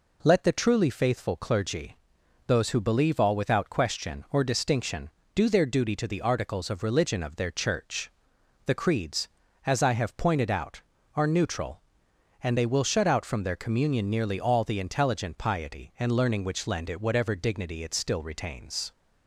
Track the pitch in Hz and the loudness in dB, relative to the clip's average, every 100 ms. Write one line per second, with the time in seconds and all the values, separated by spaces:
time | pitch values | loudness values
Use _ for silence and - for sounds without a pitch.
0 | _ _ 143 180 180 - 233 240 160 - | _ _ 4 6 4 2 2 4 2 2
1 | 131 127 - 90 - 110 98 - - - | 0 2 -2 -4 0 0 0 -6 -10 -16
2 | _ _ _ _ - 120 110 127 101 113 | _ _ _ _ 2 2 4 0 2 2
3 | 156 143 104 104 104 107 - - 120 - | 2 4 2 2 2 2 2 0 0 -2
4 | - 71 - 143 131 117 - 135 - 80 | -8 -10 -2 0 0 -2 0 0 0 -8
5 | 71 _ _ - 220 202 143 131 113 104 | -10 _ _ 0 4 4 4 2 0 -2
6 | 110 95 113 123 104 98 - 98 110 127 | -4 -2 0 0 0 -4 -4 -4 0 2
7 | 170 101 80 80 90 - 120 87 _ - | 0 -2 -4 -4 -4 -2 -2 -2 _ -10
8 | - _ _ _ _ _ - 131 - 139 | -10 _ _ _ _ _ -4 0 0 0
9 | 78 - - _ _ _ - 131 143 117 | -2 -6 -8 _ _ _ -2 2 2 2
10 | 120 - 170 156 107 95 - - _ _ | -2 0 0 2 0 -2 -4 -14 _ _
11 | _ - 151 165 170 - 67 67 _ _ | _ -2 2 2 0 -2 -6 -8 _ _
12 | _ _ _ _ 127 120 120 135 131 220 | _ _ _ _ -2 2 2 2 2 2
13 | 185 127 - 113 92 90 117 113 151 127 | 4 2 0 -4 -2 -4 -2 0 2 0
14 | 101 110 110 98 107 120 110 101 92 - | 0 0 -2 -2 2 2 0 -4 -4 0
15 | 139 104 92 - 117 95 73 71 - - | 0 0 -6 -4 -2 -2 -4 -12 -18 -6
16 | 120 120 127 107 95 90 - 87 82 87 | 0 2 2 0 -2 -4 -4 -4 -4 -4
17 | 110 117 117 98 120 101 85 82 80 - | 0 0 0 -2 -2 -2 -6 -6 -6 -6
18 | - 92 78 78 82 64 - - - _ | -2 -4 -4 -8 -10 -10 -10 -8 -8 _
19 | _ _ | _ _